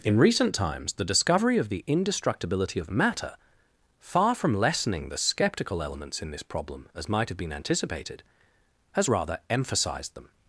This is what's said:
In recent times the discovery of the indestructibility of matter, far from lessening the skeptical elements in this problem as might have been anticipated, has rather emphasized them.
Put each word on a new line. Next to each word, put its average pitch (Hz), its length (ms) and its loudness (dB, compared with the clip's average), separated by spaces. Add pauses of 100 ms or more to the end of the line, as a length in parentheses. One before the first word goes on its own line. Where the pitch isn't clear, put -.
In 107 140 6
recent 226 380 6
times 73 380 -2
the 98 120 -2
discovery 208 540 4
of 120 100 -2
the 156 220 -4
indestructibility 120 880 0
of 80 100 -6
matter, 180 440 0 (680)
far 208 340 2
from 147 220 2
lessening 98 540 0
the 69 100 -8
skeptical - 640 0
elements 71 400 -8
in 82 80 -6
this 73 140 -10
problem 69 420 -8 (100)
as 80 140 -8
might 110 200 0
have - 80 -8
been 85 140 -6
anticipated, - 720 -4 (680)
has - 180 0
rather 85 320 0 (100)
emphasized 95 680 -2
them. - 160 -18 (180)